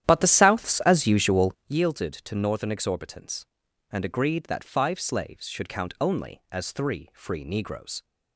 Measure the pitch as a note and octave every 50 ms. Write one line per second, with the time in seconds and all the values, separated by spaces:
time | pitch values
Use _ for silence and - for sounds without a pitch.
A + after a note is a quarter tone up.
0 | _ - E3 - - F3+ - - G3+ F#3+ G#3+ A#3 - - - - - E3 F#3 D#3
1 | - A#2 G#2 G#2 - - F#2+ F#2+ F#2 F#2 - _ _ _ C#3+ D#3 F3 E3+ D3+ -
2 | F#2 D#2 D2 - _ - G#2 G2+ G2+ G#2 G#2+ G#2+ - G#2+ G#2+ F#2+ - G#2 F#2 E2+
3 | E2+ - - - - - - - - _ _ _ _ _ _ _ _ _ - G2+
4 | F#2+ F#2 - B2 C3+ D3+ D#3+ E3 - - - - - - - C#3+ C3 D#3 F#3 -
5 | - - B2+ G#2 D#2 - - _ - - - - G2+ - - G#2 F#2 E2+ - _
6 | C#3+ F#3 G3 A#2+ C#2 A#1 - _ _ _ - F#2 - - - - C#3 C#3+ G#2+ D2
7 | D2+ _ _ - - - F#2+ D#2 C2+ C#2+ F#2 A2 G#2 - - - - - - -
8 | _ _ _ _ _ _ _